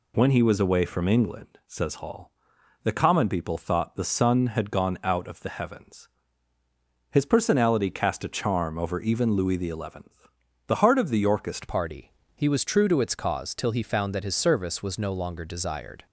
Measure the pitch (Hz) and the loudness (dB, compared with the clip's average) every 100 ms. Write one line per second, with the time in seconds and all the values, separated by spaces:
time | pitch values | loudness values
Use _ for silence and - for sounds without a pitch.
0 | _ - 131 131 117 101 95 90 87 - | _ 2 4 6 4 4 2 2 2 0
1 | 87 117 98 - - _ _ - 80 - | 2 2 2 -4 -16 _ _ -6 -4 -4
2 | 80 - - _ _ _ _ _ 113 - | -12 -12 -18 _ _ _ _ _ -4 2
3 | 160 180 110 95 82 82 - 87 82 - | 4 4 2 -2 -4 -8 0 0 0 -6
4 | 92 - 120 123 123 113 104 101 92 90 | -6 2 2 4 0 -2 -2 -2 -2 -2
5 | 95 90 90 87 92 - 90 - - - | -2 -2 -4 -12 -12 -8 -10 -10 -20 -20
6 | - _ _ _ _ _ _ _ _ _ | -20 _ _ _ _ _ _ _ _ _
7 | _ 143 135 233 226 147 117 113 98 - | _ 0 4 2 4 2 4 2 0 0
8 | 98 - 82 - 110 92 82 80 85 - | -2 -2 -8 -4 -2 0 -2 -4 -4 -2
9 | 110 113 120 98 95 90 87 80 78 - | -2 0 2 2 0 0 -2 -6 -10 -14
10 | - _ _ _ _ _ - 110 220 269 | -20 _ _ _ _ _ -4 4 4 4
11 | 175 110 101 104 - - - 101 85 69 | 2 2 2 0 -2 -10 -6 -4 -4 -8
12 | - _ _ _ 147 139 - 202 208 160 | -18 _ _ _ 0 0 0 2 4 2
13 | 117 - 95 71 - - 123 113 107 107 | 0 -2 -4 -4 -6 -4 -2 -2 -2 -2
14 | 101 95 101 - 175 127 90 - 98 92 | 0 -2 -4 0 2 2 -2 -6 -6 -4
15 | 101 95 90 85 82 87 85 73 55 - | -4 -2 -4 -6 -10 -6 -6 -6 -10 -18
16 | _ | _